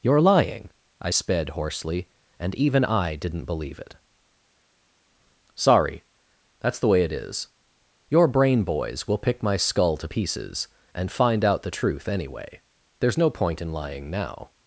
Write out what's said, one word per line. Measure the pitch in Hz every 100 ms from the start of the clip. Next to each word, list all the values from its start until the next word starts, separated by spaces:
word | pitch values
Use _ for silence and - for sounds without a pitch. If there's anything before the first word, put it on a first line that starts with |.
"You're | 120 147
lying," | 175 196 98 101 - _ _ _
I | 87
sped | - - 90 76
hoarsely, | 85 76 - 80 87 85 _ _ _
and | 95
even | - 143 131
I | 131 110 85 76
didn't | 87 80
believe | 64 80 71 -
it. | - - _ _ _ _ _ _ _ _ _ _ _ _ _ _ _
"Sorry. | - - 113 73 - _ _ _ _ _ _
That's | 117 -
the | 117
way | 92
it | 85
is. | 71 50 - - _ _ _ _ _ _
Your | 151 165
brain | 131 135 123
boys | 87 76 57 65 -
will | 104
pick | - -
my | 107 98
skull | - - 90 78
to |
pieces | 78 - 95 - 50 - - _ _
and | - 92
find | - 123 113
out | 104 90
the | 92
truth | - 110 73 -
anyway. | 101 71 55 - - _ _ _ _
There's | 123 135
no | 160
point | - 90 82
in | 85
lying | 80 73 69 71
now." | 95 71 - - _